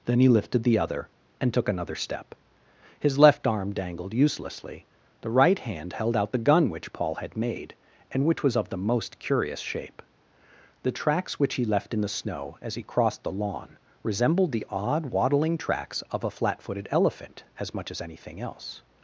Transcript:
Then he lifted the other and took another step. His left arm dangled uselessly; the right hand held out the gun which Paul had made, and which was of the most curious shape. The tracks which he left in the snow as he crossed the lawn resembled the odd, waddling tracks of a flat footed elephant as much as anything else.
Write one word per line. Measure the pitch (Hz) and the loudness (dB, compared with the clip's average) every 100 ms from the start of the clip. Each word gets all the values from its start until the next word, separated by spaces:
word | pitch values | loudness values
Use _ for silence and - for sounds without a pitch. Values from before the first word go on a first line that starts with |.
Then | - 120 | 2 6
he | 131 | 8
lifted | 113 - 120 | 6 4 0
the | 117 110 | 4 2
other | 85 71 - _ _ _ | 2 -4 -8 _ _ _
and | 131 | 0
took | 123 113 | 2 0
another | 90 82 | -2 -4
step. | 80 - - - - _ _ _ _ - - | -6 -6 -6 -8 -20 _ _ _ _ -20 -2
His | 147 135 | 0 8
left | 151 - 127 | 8 8 -2
arm | 107 98 | -2 -2
dangled | 98 92 85 92 | -4 -4 -6 -4
uselessly; | 113 147 - 67 - 73 78 _ _ _ _ | 2 2 2 -10 -10 -12 -14 _ _ _ _
the | - | 0
right | 120 147 190 | 4 4 4
hand | 120 82 85 | -4 -6 -8
held | - 113 113 | -4 -2 0
out | 104 | 0
the | 120 113 | 2 4
gun | 165 131 | 4 4
which | 82 - | -2 -10
Paul | - 82 80 | -4 -4 -4
had | 85 110 | -6 -4
made, | 120 87 78 - _ _ _ | -4 -4 -10 -16 _ _ _
and | 135 147 | 0 0
which | 160 | 2
was | - 113 | 2 2
of | 98 | -2
the | 92 | -2
most | 101 120 - - | 0 0 -2 -12
curious | - 131 76 71 | -2 0 0 -4
shape. | - - 69 - _ _ _ _ _ - - _ | -6 -8 -8 -16 _ _ _ _ _ -20 -20 _
The | 127 | -4
tracks | 123 156 160 - - | -2 0 0 -4 -2
which | 143 - | 0 0
he | 113 | 0
left | 101 - | 0 0
in | 110 | -2
the | 104 | -2
snow | - - 82 71 - | -4 -6 -6 -8 -10
as | 117 113 | -10 -10
he | |
crossed | - - 113 - | -2 2 2 0
the | 85 | -6
lawn | 95 104 78 - - _ _ | -4 -4 -6 -10 -20 _ _
resembled | 113 101 123 175 180 | -4 0 2 2 0
the | 117 - | -2 -4
odd, | 98 107 151 147 | -4 -2 -2 0
waddling | 92 123 143 156 165 | 0 2 2 2 -2
tracks | - 71 73 - - | -2 -4 -4 -12 -6
of | 107 | -4
a | 107 | -4
flat | - 107 - | -2 -2 -2
footed | - 101 101 | -6 -8 -2
elephant | 151 185 - - - - - | 2 2 -2 -16 -18 -20 -10
as | 104 | -8
much | 101 90 | -6 -8
as | - | -8
anything | 82 82 80 82 | -10 -10 -14 -10
else. | 117 - - - _ _ | -10 -10 -16 -16 _ _